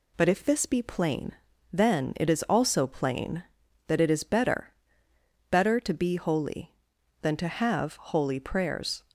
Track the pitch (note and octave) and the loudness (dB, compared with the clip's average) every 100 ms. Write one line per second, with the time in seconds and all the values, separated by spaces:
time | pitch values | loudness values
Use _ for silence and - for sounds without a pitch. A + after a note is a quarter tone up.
0 | _ - E3+ F#3+ - D4 - B3+ - - | _ 2 2 4 2 0 0 -2 -2 -2
1 | E3+ B2 - - _ _ _ E3+ A3+ E3 | 0 0 -6 -12 _ _ _ 2 2 2
2 | C3 - E3 D#3+ - A3 B3 - C3 - | -2 -2 0 0 2 2 2 0 -2 -2
3 | C3 B2 - E3 - _ _ _ - D#3 | -2 -2 -6 -8 -10 _ _ _ -2 2
4 | D#3+ D#3 - G#3+ B3 - - _ _ _ | 4 2 0 0 0 -2 -6 _ _ _
5 | _ _ _ _ _ F3+ G3+ A#3 - D#3 | _ _ _ _ _ 2 4 0 -2 -2
6 | F3 F3 - D#3 D3 - - _ _ _ | 0 0 0 0 -2 -8 -12 _ _ _
7 | _ _ D#3+ D3+ E3+ - A#3 E3 C3+ - | _ _ -2 -2 -4 -2 -2 0 -4 -8
8 | - D#3+ C#3+ C3+ - F#3+ F3 - - - | -2 0 0 -2 -4 -2 -2 -4 -6 -8
9 | _ | _